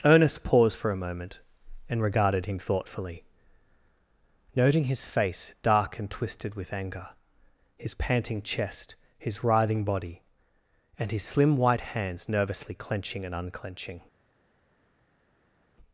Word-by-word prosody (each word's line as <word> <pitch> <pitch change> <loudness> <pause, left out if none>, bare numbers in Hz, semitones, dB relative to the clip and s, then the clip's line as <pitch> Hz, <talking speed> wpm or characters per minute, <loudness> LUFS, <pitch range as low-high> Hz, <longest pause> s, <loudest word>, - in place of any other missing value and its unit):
Ernest 160 0 +8
paused 115 -5 +5
for 110 - -1
a 100 - -2
moment 90 0 -8 0.5
and 115 -1 -2
regarded 100 -3 +2
him 100 -2 -4
thoughtfully, 95 -1 -5 1.3
noting 140 +5 +4
his 130 -2 0
face - - -1
dark 105 0 +3
and 100 -2 -6
twisted 105 -2 -4
with 95 -1 -9
anger, 95 -2 -7 0.7
his - - 0
panting 115 -4 -1
chest, 105 - -3 0.2
his 110 0 -4
writhing 110 -2 +3
body, 95 -4 -5 0.7
and 110 -3 -4
his 105 -4 +3
slim 145 +1 +5
white 125 -2 +3
hands 95 -6 -5
nervously 100 -3 +1
clenching 100 -2 -5
and 90 -2 -8
unclenching. 90 0 -9
105 Hz, 120 wpm, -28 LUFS, 95-115 Hz, 1.3 s, Ernest